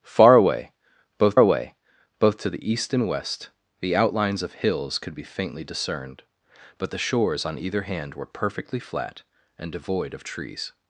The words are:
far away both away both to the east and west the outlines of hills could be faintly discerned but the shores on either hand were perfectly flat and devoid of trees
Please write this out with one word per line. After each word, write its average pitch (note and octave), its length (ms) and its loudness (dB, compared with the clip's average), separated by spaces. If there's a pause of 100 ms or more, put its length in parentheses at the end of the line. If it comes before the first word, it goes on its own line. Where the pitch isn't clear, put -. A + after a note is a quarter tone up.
far A#2+ 320 8
away E2+ 360 4 (460)
both G#2 220 4
away E2+ 360 2 (440)
both G#2+ 200 2
to G2 140 -4
the F#2 200 -6
east - 220 -4
and B2 140 0
west - 420 -6 (320)
the F2+ 160 0
outlines G2+ 460 0
of E2+ 100 -8
hills D2 460 -4
could D#2+ 160 -10
be D2 80 -12
faintly D#2 420 -8
discerned C2+ 560 -8 (560)
but - 140 -6
the F#2+ 80 -8
shores F#2+ 480 -2
on D#2 100 -6
either F#2 260 -4
hand E2 300 -8
were C#2+ 140 -10
perfectly - 520 -6
flat - 440 -8 (340)
and E2 160 -10
devoid E2+ 400 -6
of D#2 100 -14
trees - 500 -10 (160)